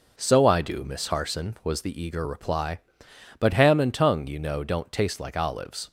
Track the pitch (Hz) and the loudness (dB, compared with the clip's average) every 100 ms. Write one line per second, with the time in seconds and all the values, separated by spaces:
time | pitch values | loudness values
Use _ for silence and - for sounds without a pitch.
0 | _ _ - 127 135 85 73 - 71 67 | _ _ 4 6 8 4 0 -6 -8 -8
1 | - 82 76 80 87 113 - 78 98 85 | -4 -4 -4 -6 -8 -6 -6 -4 -6 -8
2 | 85 82 78 69 - 80 76 85 _ _ | -8 -6 -6 -8 -4 -4 -4 -8 _ _
3 | - - - - 113 127 143 151 131 - | -20 -20 -20 0 0 6 6 6 0 2
4 | 156 87 67 73 78 73 73 87 - - | 2 2 -4 -6 -4 -4 -4 -4 -4 -2
5 | 101 - 76 82 80 57 50 - - | -2 -2 -8 -4 -4 -4 -10 -12 -12